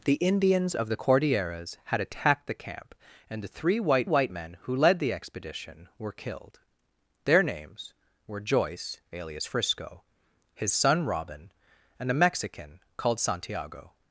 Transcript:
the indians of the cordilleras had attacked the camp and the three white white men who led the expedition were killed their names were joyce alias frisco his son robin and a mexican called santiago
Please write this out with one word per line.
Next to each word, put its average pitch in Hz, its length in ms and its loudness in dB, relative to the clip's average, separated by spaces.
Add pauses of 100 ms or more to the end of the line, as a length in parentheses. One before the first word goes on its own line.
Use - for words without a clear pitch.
the 139 120 4
indians 185 580 2
of 110 160 -2
the 110 80 0
cordilleras 107 880 2
had 110 160 -2
attacked - 460 2
the - 80 -6
camp - 400 -14 (340)
and 110 140 -6
the 98 40 -8
three 190 320 0
white 143 280 4
white 139 260 2
men 85 320 -8
who 127 140 -2
led 165 240 6
the 135 120 0
expedition - 880 -10
were 107 160 -6
killed - 460 -10 (680)
their 175 180 6
names 87 500 -8 (320)
were 104 140 -8
joyce 104 600 -2 (120)
alias 82 340 -8
frisco - 600 -4 (500)
his 104 200 -4
son 151 320 2
robin 82 440 -6 (500)
and 127 120 -2
a - 20 0
mexican 95 680 -2 (180)
called 117 220 0
santiago 85 720 -6 (180)